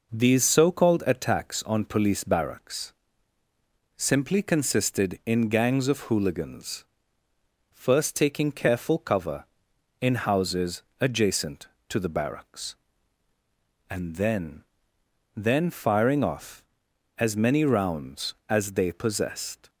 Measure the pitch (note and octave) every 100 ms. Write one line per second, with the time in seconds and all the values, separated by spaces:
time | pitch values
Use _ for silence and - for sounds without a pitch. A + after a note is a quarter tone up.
0 | _ A2+ B2 C3 - - E3 - F3 E3+
1 | - B2 - F#2+ - - - A2 G2+ G#2+
2 | G#2 F#2+ - F2+ C#2 - _ - - _
3 | _ _ _ _ _ _ _ _ _ -
4 | - C3+ C#3+ G3 - E3 C3 A2 - -
5 | G2 F2 - A#2 A2 A2 A#2+ C3+ C3 C#3
6 | - A2 G2 E2+ E2 B2+ - - _ _
7 | _ _ _ _ _ _ _ _ - C#3
8 | - - D3 - D3 - - A#2+ - D#3+
9 | - G2+ E2+ C#2+ - _ _ _ _ _
10 | B2+ B2 - G2 F2+ F2+ F2+ F2 _ _
11 | C3 A2+ G2+ - D#2 C#2+ - _ _ -
12 | F2+ D#2 D2 - - - - - _ _
13 | _ _ _ _ _ _ _ _ _ F#2+
14 | F2 E2 G#2 G#2+ D#2+ D2+ _ _ _ _
15 | _ _ _ - G#2 C#3 F3 - - G#2
16 | A#2 C#3+ G#2 C#2+ - - _ _ _ _
17 | _ - A#2 G#2 A2+ D3 D3+ A2 F#2+ D#2+
18 | C2 D2 - - - G#2+ G2+ G2 F2+ -
19 | A2+ G2+ D2+ - - - - _